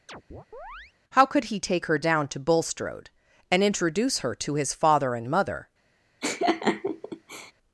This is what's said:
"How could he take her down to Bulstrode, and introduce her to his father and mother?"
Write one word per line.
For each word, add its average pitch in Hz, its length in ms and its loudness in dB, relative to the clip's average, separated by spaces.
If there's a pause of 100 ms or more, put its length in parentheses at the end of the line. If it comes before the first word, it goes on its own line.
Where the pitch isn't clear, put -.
(1120)
"How 262 140 6
could 269 200 0
he 208 160 -6
take 175 240 -2
her 156 140 2
down 156 300 2
to - 100 -8
Bulstrode, 135 720 0 (380)
and 180 140 4
introduce 202 560 0
her 113 160 -4
to - 200 -4
his 143 180 -2
father 139 420 4
and 117 160 -6
mother?" 143 380 -2 (2000)